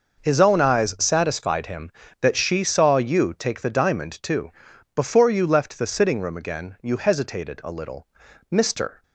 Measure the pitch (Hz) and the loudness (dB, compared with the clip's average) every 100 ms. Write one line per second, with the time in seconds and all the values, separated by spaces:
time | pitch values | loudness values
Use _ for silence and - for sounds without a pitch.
0 | _ _ 156 139 196 190 139 120 110 - | _ _ 0 4 4 6 4 2 0 -2
1 | - 160 165 - 95 82 - 85 82 _ | 0 2 0 -2 -4 -4 -4 -10 -12 _
2 | - _ 127 - - 185 185 - 156 139 | -20 _ 0 0 -2 0 0 2 4 4
3 | 120 175 101 - 123 113 123 113 165 107 | 2 0 0 -2 -6 -4 -2 0 0 -2
4 | 76 - - 151 - _ - - _ - | -8 -12 -4 -4 -6 _ -20 -20 _ -4
5 | 139 226 240 202 175 156 - - 117 - | 2 4 4 4 2 2 0 -6 -6 0
6 | 196 120 90 85 85 80 90 98 120 120 | 0 0 -4 -6 -8 -8 -10 -10 -4 0
7 | 202 160 127 98 76 71 82 82 76 65 | 0 0 -2 -6 -8 -10 -10 -10 -10 -12
8 | _ _ - - _ 190 220 - - - | _ _ -20 -20 _ 0 0 -4 -8 -8
9 | _ | _